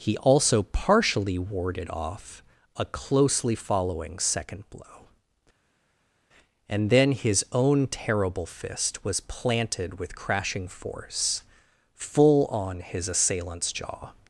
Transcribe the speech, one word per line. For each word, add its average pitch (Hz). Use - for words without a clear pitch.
He 107
also 131
partially 104
warded 90
off 80
a -
closely 135
following 90
second -
blow, -
and 104
then 135
his 107
own 135
terrible 95
fist -
was 98
planted 113
with 90
crashing 98
force -
full 147
on 92
his 90
assailant's 87
jaw. -